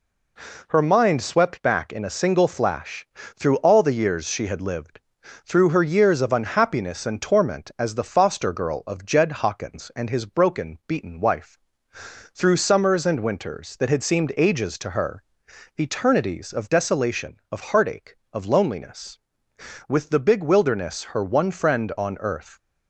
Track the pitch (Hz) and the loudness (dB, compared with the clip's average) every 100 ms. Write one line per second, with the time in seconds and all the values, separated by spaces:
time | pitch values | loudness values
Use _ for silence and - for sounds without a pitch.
0 | _ _ _ - - - _ 160 151 208 | _ _ _ -20 -20 -20 _ 2 4 4
1 | 226 147 - 170 175 - 127 98 - 110 | 4 2 0 2 2 2 0 0 -4 -8
2 | 98 - 180 180 175 - 110 73 - - | -8 -2 0 2 2 2 -2 -2 -10 -18
3 | - - - _ 143 135 165 220 156 117 | -18 -20 -20 _ 0 4 6 6 4 0
4 | 107 85 80 - 101 92 95 85 78 - | 0 0 -6 -6 -4 -4 -4 -6 -8 -20
5 | _ _ - - - 175 185 180 165 185 | _ _ -20 -20 -2 2 4 2 2 4
6 | 208 147 127 123 110 - 226 135 92 85 | 4 4 0 0 0 0 2 0 -4 -6
7 | 117 107 - 208 151 71 - - 117 110 | -6 -6 2 2 2 -4 -14 -6 -4 -4
8 | 113 - 190 - 104 85 85 73 - 95 | -2 2 2 0 -6 -4 -4 -4 -8 -12
9 | 98 147 160 143 107 - 64 - - - | 0 2 2 0 -4 -4 -14 -14 -14 -10
10 | 117 120 110 - 185 175 82 - - 160 | -6 -6 -4 0 0 0 -10 -14 -8 -8
11 | 90 82 107 80 - _ _ _ _ - | -8 -2 -2 -2 -6 _ _ _ _ -20
12 | - - - - 180 175 - 196 190 185 | -20 -20 -20 0 2 2 2 2 4 0
13 | 170 147 110 101 - - - - 123 143 | 0 0 -2 -4 -8 -12 -14 -6 0 0
14 | - 170 156 - 175 156 92 - 98 95 | 0 0 0 2 0 0 -4 -6 -6 -4
15 | 82 - _ _ _ - - - 151 - | -4 -6 _ _ _ -20 -16 -6 -6 0
16 | 247 233 104 82 - 117 107 165 - 160 | 2 2 0 -6 -6 -8 0 0 2 0
17 | 120 - - - _ 107 - 214 143 - | 0 -2 -10 -16 _ -12 0 2 2 -4
18 | - _ _ 110 95 151 185 90 - - | -16 _ _ -10 0 2 2 -4 -10 -18
19 | - - _ _ _ _ - - - 147 | -20 -20 _ _ _ _ -20 -20 -2 -2
20 | - 147 131 226 156 196 151 107 85 - | 0 2 4 2 4 4 4 -2 -4 -10
21 | - 113 98 127 190 175 160 127 110 - | -6 -4 0 0 0 0 0 0 -2 -4
22 | 101 98 104 80 - - _ _ | -6 -4 -6 -6 -12 -20 _ _